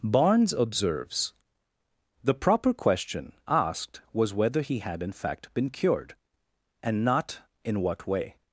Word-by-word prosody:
Barnes 190 - +5
observes:" 115 -3 0 0.9
The 135 +2 +4
proper 220 - +3
question 95 - -1
asked - - 0
was 110 -2 +1
whether 115 +9 +2
he 140 -5 -3
had 85 -3 -7
in 95 +3 -4
fact - - -7
been 130 +3 0
cured, - - 0 0.7
and 110 -1 0
not 125 +1 +1 0.2
in 105 -3 -1
what 90 - -3
way. - - -3
115 Hz, 135 wpm, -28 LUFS, 105-140 Hz, 0.9 s, Barnes